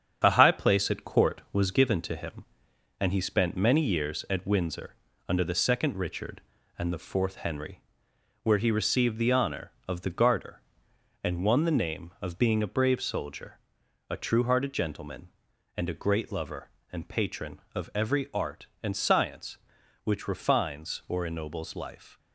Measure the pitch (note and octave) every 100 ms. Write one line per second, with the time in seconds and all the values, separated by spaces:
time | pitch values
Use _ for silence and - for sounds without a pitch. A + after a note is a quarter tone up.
0 | _ _ G2+ A#2 D3 - A#2 G2 - G#2
1 | - - E2+ - - G2+ F#2+ - C3 F#2
2 | - D#2+ E2 G#2+ - _ _ _ _ _
3 | F#2+ F#2+ - - F2+ F2 G#2+ D3+ D3 E2
4 | D2 D2+ - F#2+ G2 G2+ E2+ - - _
5 | _ _ - F#2 E2+ F2 - B2 D3+ F#2
6 | F2 - - - _ _ _ - F2 E2+
7 | - F#2+ F#2 - E2+ D2+ D#2 - _ _
8 | _ _ _ _ A2 G#2 A#2 G#2+ - C3
9 | B2 A2 A#2 B2+ G2 C#2 - _ - F2
10 | F#2 - A#2+ G#2+ - - _ _ _ _
11 | _ _ G2 F2 G2 B2 E3 C#3+ E2 D#2+
12 | E2+ - F#2+ F2 A#2 A2 G#2+ - C3 B2+
13 | - F2 C#2+ - - - _ _ _ _
14 | _ E2+ - A#2 A#2+ B2+ C3+ - E2 D2+
15 | D2+ C2 F2+ _ _ _ _ - F2 E2+
16 | G2+ G2+ - F#2+ D#2 C#2+ - _ _ F2
17 | - - G2+ - D#2 D#2+ _ G2 E2+ G#2
18 | A2 C#3+ C3+ G#2 D#2 D2 - _ G#2+ G2
19 | - F#3 F#2 C2 - - _ _ _ _
20 | - G#2 - F#2 - C3 E2 D2 D#2+ -
21 | - F2+ E2+ E2 D#2 D#2+ D#2+ F#2 C2+ -
22 | - - _